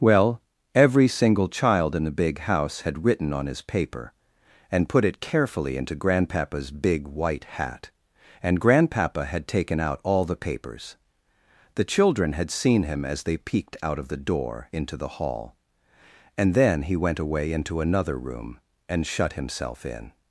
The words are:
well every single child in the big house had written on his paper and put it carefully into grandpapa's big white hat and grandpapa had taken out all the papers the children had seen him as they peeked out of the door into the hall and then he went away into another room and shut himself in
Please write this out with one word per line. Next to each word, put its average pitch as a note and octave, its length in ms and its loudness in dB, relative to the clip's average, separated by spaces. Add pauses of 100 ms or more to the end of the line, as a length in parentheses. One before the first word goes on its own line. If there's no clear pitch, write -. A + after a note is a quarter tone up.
well A2 400 6 (320)
every C3+ 340 8
single G#2 400 4
child F2 460 2
in D#2+ 120 0
the D2+ 120 -4
big E2 220 0
house D2+ 420 -2
had D#2+ 240 -6
written D#2+ 260 0
on C#2 140 -4
his C2+ 160 -8
paper B1 520 -6 (580)
and F2+ 180 2
put B2 160 4
it F#2 160 -2
carefully D#2+ 560 -2
into C2+ 160 -6
grandpapa's D#2 800 -2
big D2 360 0
white D2+ 360 -4
hat - 480 -8 (500)
and F2+ 180 2
grandpapa A2+ 680 2
had E2 220 -6
taken E2 320 -2
out D#2 220 -4
all F#2+ 240 0
the E2 100 -4
papers A#1+ 600 -10 (800)
the - 80 0
children A2+ 500 2
had D#2 160 -4
seen A#2+ 320 2
him D2 240 -2
as C#2+ 160 -6
they E2+ 160 -2
peeked - 460 -4
out D2+ 160 -2
of C2+ 80 -10
the D2 100 -6
door C2+ 540 -4
into D#2 260 -6
the C#2 220 -8
hall A1+ 360 -6 (800)
and F#2+ 200 2
then G2 260 4
he E2+ 140 -2
went E2 240 0
away D2+ 320 -2
into D#2+ 280 -4
another E2 380 0
room A#1+ 420 -10 (300)
and E2 160 -2
shut - 280 -2
himself B1 520 -8
in A#1 280 -10 (180)